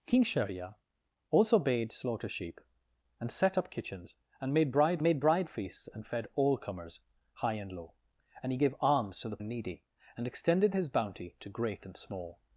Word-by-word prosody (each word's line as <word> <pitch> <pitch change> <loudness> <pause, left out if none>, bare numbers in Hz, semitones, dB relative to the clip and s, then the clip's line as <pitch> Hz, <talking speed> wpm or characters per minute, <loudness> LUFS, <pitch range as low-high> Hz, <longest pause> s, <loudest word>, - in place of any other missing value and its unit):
King 250 0 +6
Shahryar 95 - -2 0.5
also 220 +1 +6
bade 120 - 0
slaughter 120 -2 -3
sheep, 85 - -6 0.6
and 120 0 -4
set 190 0 +4
up 185 0 +1
kitchens 95 -6 -8 0.2
and 135 +1 -2
made 155 -3 +4
bride 150 +4 +4
made 165 -4 +4
bride 160 +3 +4
feasts 95 - -5
and 110 0 -10
fed 115 -3 -4
all 140 -2 +4
comers, 85 -6 -9 0.3
high 110 - -1
and 100 -3 -7
low; 85 -2 -11 0.5
and 130 - -3
he 130 - -1
gave 140 -1 +3
alms 115 -10 +2
to 110 - -4
the 105 - -7
and 105 +1 -9
needy 110 -8 -6 0.3
and 120 +1 -4
extended 185 +9 +3
his 185 -5 0
bounty 100 -8 -3
to - - -10
great 105 -1 -4
and 95 - -12
small. 90 -3 -5
120 Hz, 185 wpm, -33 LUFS, 100-155 Hz, 0.6 s, King